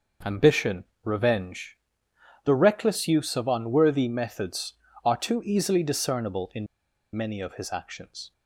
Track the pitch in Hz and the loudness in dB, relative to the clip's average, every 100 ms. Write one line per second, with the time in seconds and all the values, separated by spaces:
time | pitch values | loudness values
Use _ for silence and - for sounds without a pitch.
0 | _ _ 104 101 113 - 120 92 - _ | _ _ -8 4 4 4 -2 -6 -10 _
1 | 110 107 120 110 90 - - _ _ _ | -4 0 2 2 -4 -12 -16 _ _ _
2 | _ _ - - - 135 196 208 220 185 | _ _ -20 -4 2 6 6 4 -2 0
3 | - 156 - 135 120 120 113 135 160 139 | 0 0 0 -4 0 -2 2 4 4 4
4 | 123 120 120 - 95 - - _ _ - | 0 -2 -6 -4 -6 -6 -10 _ _ -4
5 | 117 117 - 233 202 202 180 185 151 135 | -2 0 -2 -2 0 -2 2 0 0 -2
6 | - 123 110 95 90 110 107 _ _ _ | -2 -2 -2 -4 -6 -8 -10 _ _ _
7 | _ 107 110 104 92 - 92 90 - - | _ -6 -6 -4 -8 -8 -8 -8 -8 -16
8 | - - - _ | -16 -16 -18 _